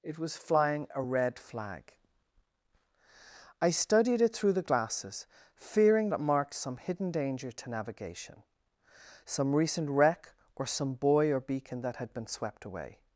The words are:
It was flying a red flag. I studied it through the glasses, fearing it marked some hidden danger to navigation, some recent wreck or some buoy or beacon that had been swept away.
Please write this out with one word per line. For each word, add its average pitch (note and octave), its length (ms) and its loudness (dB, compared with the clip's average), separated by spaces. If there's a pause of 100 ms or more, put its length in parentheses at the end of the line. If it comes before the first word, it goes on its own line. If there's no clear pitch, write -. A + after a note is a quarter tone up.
It D#3+ 140 -10
was D#3+ 180 -8
flying D3 600 2
a C#3 60 -2
red B2+ 400 -2
flag. G#2 580 -12 (1600)
I F3 100 4
studied A3+ 500 4
it A3+ 140 4
through G3+ 180 2
the F3+ 100 0
glasses, - 640 -4 (300)
fearing G#3+ 540 4
it - 80 -2
marked C#3+ 340 0
some B2+ 220 -6
hidden F3+ 360 -4
danger C3+ 420 -4
to - 160 -14
navigation, G#2+ 760 -10 (840)
some C#3 300 0
recent D#3 340 0
wreck D3 460 4 (220)
or C#3 80 -4
some C3+ 300 -2
buoy D3 360 4
or C3+ 80 0
beacon C3 420 -6
that B2 160 -6
had A#2+ 160 -8
been A#2 140 -8
swept - 380 -10
away. F2+ 340 -12 (160)